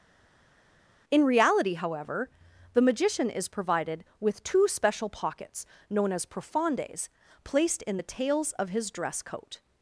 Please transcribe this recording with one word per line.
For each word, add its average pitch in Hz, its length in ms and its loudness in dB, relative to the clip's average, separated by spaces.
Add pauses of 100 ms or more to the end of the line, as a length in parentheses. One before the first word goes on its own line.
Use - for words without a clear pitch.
(1080)
In 294 140 6
reality, 247 500 4
however, 165 560 -6 (440)
the 240 80 6
magician 254 480 2
is - 180 -6
provided 165 560 -2 (160)
with 208 220 -2
two 392 240 4
special 214 420 0
pockets, - 560 -8 (240)
known 202 240 0
as 175 140 -4
profondes, - 840 -4 (360)
placed 320 380 0
in 196 160 -4
the - 80 -4
tails 294 500 -2
of 190 160 -6
his 208 200 -4
dress 165 320 -8
coat. - 380 -14 (240)